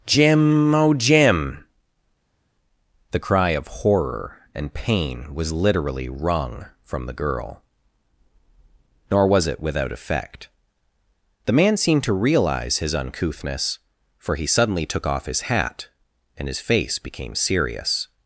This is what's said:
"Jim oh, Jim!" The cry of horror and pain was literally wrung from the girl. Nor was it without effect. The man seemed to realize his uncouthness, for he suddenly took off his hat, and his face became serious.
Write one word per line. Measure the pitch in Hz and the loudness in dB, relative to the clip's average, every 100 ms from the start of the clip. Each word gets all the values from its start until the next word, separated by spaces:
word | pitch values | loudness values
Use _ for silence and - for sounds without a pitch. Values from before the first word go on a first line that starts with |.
| - | 2
"Jim | 139 151 156 151 151 151 | 4 6 6 4 4 4
oh, | 151 156 | 4 4
Jim!" | 147 117 151 135 85 69 69 - _ _ _ _ _ _ _ _ _ _ _ _ _ _ | 2 4 6 6 4 -2 -8 -20 _ _ _ _ _ _ _ _ _ _ _ _ _ _
The | 90 | -6
cry | - 95 90 | 0 2 2
of | 76 - | 0 -4
horror | - 104 98 69 57 - - _ - | -2 2 2 0 -6 -10 -16 _ -8
and | 73 | -8
pain | - - 104 73 60 65 71 | -6 -2 0 0 -6 -10 -6
was | 80 | -4
literally | 80 101 98 71 65 64 | 0 2 2 -2 -4 -8
wrung | 67 82 82 64 57 - _ | -4 -2 0 -2 -10 -16 _
from | _ 69 62 | _ -8 -8
the | |
girl. | 65 76 62 52 - _ _ _ _ _ _ _ _ _ _ _ _ _ _ _ | -6 -4 -4 -8 -14 _ _ _ _ _ _ _ _ _ _ _ _ _ _ _
Nor | 101 98 | 4 6
was | 98 80 | 4 2
it | 65 | -2
without | 78 71 65 | -4 -2 -4
effect. | - - 71 - - - _ _ _ _ _ _ _ _ _ - | -8 -4 -4 -4 -18 -20 _ _ _ _ _ _ _ _ _ 0
The | |
man | 123 196 214 | 4 4 2
seemed | - 151 | 2 2
to | 117 | 2
realize | 95 120 156 87 64 62 - | 0 2 2 2 -2 -4 -4
his | 78 76 | -2 -4
uncouthness, | 65 - 85 73 69 65 - - _ _ _ _ | -6 -4 -4 -4 -8 -6 -6 -8 _ _ _ _
for | - 82 | -6 -4
he | 80 | 0
suddenly | - 117 90 78 | 0 0 -2 -4
took | - 76 | -4 -4
off | 69 73 | -4 -4
his | - | -8
hat, | - 117 64 - - _ _ _ _ - | -4 -4 -4 -8 -20 _ _ _ _ -10
and | 69 | -8
his | 65 | -8
face | - 113 - - | 0 0 0 -6
became | - - 64 - | -8 -12 -10 -6
serious. | - 92 64 52 - - - _ | -2 0 0 -4 -6 -6 -8 _